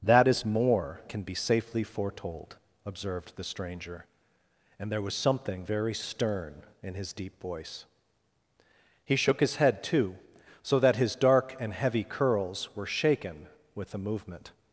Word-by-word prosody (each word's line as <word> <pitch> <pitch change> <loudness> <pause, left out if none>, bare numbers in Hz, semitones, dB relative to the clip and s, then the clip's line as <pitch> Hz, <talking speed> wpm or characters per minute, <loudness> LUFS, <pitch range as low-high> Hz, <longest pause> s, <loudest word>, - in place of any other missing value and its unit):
"That 120 +5 +9
is 125 -1 +4
more 115 +2 +2
can 105 -2 -7
be 95 0 -9
safely 115 +2 +1
foretold," 100 -6 -7 0.3
observed 95 -3 -7
the - - -8
stranger; 85 -2 -8 0.7
and 105 +2 -7
there 105 0 -1
was 100 +1 -4
something 105 -5 0
very 105 +2 -1
stern 100 -8 -4 0.2
in 95 -1 -9
his 95 -1 -7
deep 95 -2 -11
voice. 90 -4 -9 1.2
He - - +2
shook - - +3
his - - +3
head, - - +4
too, 95 0 +1 0.5
so 140 - +3
that 130 -1 +6
his 125 -4 +2
dark 130 0 +5
and 110 -3 -5
heavy 120 -5 0
curls 100 -8 -1
were 100 -2 -7
shaken 100 - 0 0.3
with - - -9
the 105 - -7
movement. 95 -4 -7
105 Hz, 150 wpm, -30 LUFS, 95-115 Hz, 1.2 s, That